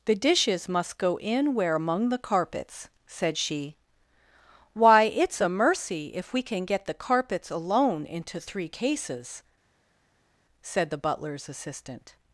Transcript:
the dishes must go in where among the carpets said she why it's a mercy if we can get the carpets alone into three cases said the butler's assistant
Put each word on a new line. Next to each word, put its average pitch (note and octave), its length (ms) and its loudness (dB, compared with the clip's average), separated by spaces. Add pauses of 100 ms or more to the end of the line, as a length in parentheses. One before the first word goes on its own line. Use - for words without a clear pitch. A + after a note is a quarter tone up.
the G#3+ 100 4
dishes A3 520 2
must F3 300 -2
go F3+ 220 2
in C4+ 340 0
where F3+ 220 2
among E3 340 0
the B3 80 0
carpets - 720 -2 (160)
said D#3+ 320 -2
she D3 400 -6 (960)
why A3 300 10
it's C4 380 0
a F#3 80 2
mercy F#3+ 680 0
if - 180 -8
we B3+ 80 0
can F#3 240 -6
get G3 200 -2
the - 80 -6
carpets B3 560 -2
alone F3+ 560 0
into - 340 -10
three F3 300 -8
cases G3 760 -6 (1200)
said E3+ 280 -2
the D3+ 80 -6
butler's D3 520 -6
assistant - 680 -14 (180)